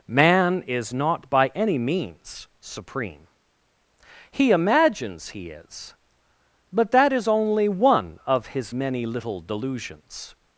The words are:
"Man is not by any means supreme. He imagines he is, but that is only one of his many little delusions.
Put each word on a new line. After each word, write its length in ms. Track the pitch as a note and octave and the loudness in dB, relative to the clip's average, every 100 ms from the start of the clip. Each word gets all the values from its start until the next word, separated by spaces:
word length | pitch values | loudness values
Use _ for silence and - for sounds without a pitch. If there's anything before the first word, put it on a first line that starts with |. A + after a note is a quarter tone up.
| - | -2
"Man 560 | B2 D#3+ F#3 F3+ F#3 | 4 4 4 2 0
is 300 | - B2 A2+ | -2 -4 -4
not 360 | B2+ D3+ E3 - | -2 -2 -2 0
by 200 | C3+ C3 | 2 2
any 280 | - G#3+ D3 | 0 0 0
means 720 | A#2+ F3+ G#2 D#2+ - - - _ | 0 -2 -4 -12 -18 -18 -20 _
supreme. 680 | - - F#2+ C3+ G#2+ D2 D#2+ _ _ _ _ _ _ _ - - - | -14 -14 -10 -8 -8 -10 -20 _ _ _ _ _ _ _ -20 -20 -14
He 180 | - C4+ | 0 4
imagines 800 | F3+ F3+ C#4 D#4+ A3 A2 E2 - | 4 4 4 4 2 -8 -8 -12
he 220 | G#2 E2+ | -12 -12
is, 420 | D2+ - - - _ _ _ _ _ _ _ _ | -12 -16 -18 -20 _ _ _ _ _ _ _ _
but 180 | F#3+ A3 | -2 4
that 220 | B3+ C#4 | 4 4
is 140 | C4 A3 | 2 0
only 420 | A3 G#3+ G#3+ G#3 | 0 2 0 0
one 500 | F#3 B3+ F#3 F2 D#2 | 2 4 4 0 -10
of 220 | - C3 - | 0 0 0
his 260 | C3+ A#2+ | -6 -4
many 340 | B2 C3+ B2+ | -4 -2 -2
little 360 | A#2 A#2 A2+ F#2 | -4 -4 -6 -8
delusions. 920 | E2+ G#2+ C3+ B2+ - D#2 _ - - _ _ | -6 -6 -4 -6 -10 -14 _ -16 -16 _ _